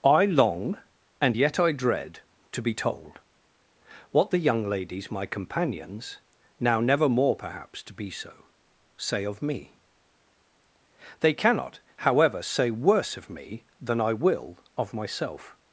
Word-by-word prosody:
I 140 +8 +7
long, 140 - +2 0.4
and 120 - +3
yet 145 +7 +2
I 170 -2 +5
dread, 125 -4 -2 0.3
to 120 - -4
be 115 -1 0
told, - - -5 0.9
what - - +4
the 180 - +3
young 115 -10 +1
ladies 95 -1 -5
my 95 -2 -5
companions, 100 - -5 0.4
now 120 -2 +3
never 140 +5 +4
more 130 +3 +3
perhaps - - -11
to - - -16
be 100 - -8
so, 90 - -11 0.5
say 100 - -2
of 105 +3 -7
me. 145 -3 -6 1.4
They 160 -1 +5
cannot, - - +1 0.2
however, - - +4
say 120 - +1
worse 185 - +3
of - - -15
me 110 +2 -13
than 120 -2 -1
I 110 +1 +2
will 110 - 0 0.2
of - - -4
myself. - - -6
120 Hz, 140 wpm, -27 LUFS, 105-145 Hz, 1.4 s, I